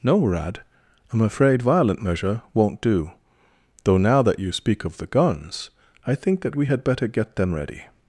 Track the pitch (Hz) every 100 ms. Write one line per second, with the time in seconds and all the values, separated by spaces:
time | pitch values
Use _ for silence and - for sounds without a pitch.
0 | 127 202 123 87 80 - - _ _ _
1 | _ 117 110 - 139 127 120 170 120 87
2 | 98 85 95 113 - 110 104 95 120 95
3 | 78 - _ _ _ _ _ _ - 95
4 | 101 135 113 - 95 - - 107 82 -
5 | 82 131 170 95 - - - _ _ _
6 | - 143 - 190 127 147 143 131 135 123
7 | 117 - 107 - 90 80 73 - - _